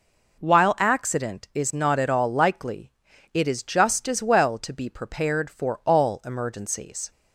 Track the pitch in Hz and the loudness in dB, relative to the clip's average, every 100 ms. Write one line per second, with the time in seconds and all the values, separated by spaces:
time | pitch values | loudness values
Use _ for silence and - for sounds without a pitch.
0 | _ _ _ _ 156 170 190 - 202 262 | _ _ _ _ 4 6 6 2 0 0
1 | - 151 123 98 - - 139 147 151 139 | -2 -2 -4 -8 -8 -6 -4 -2 0 0
2 | 131 127 120 123 170 - 127 104 120 _ | 0 0 0 2 0 0 -10 -10 -14 _
3 | _ _ _ 160 147 123 - 180 214 - | _ _ _ -2 -2 -4 -2 2 2 0
4 | - 247 220 220 139 113 - 131 127 - | -4 -4 4 4 4 0 -10 -8 -10 -8
5 | 117 - 156 151 147 _ 131 113 - 160 | -12 -4 -2 -2 -6 _ -6 -2 2 4
6 | 131 101 - 123 120 104 101 - - - | 2 -2 -8 -6 -6 -8 -8 -8 -10 -12
7 | - _ _ | -14 _ _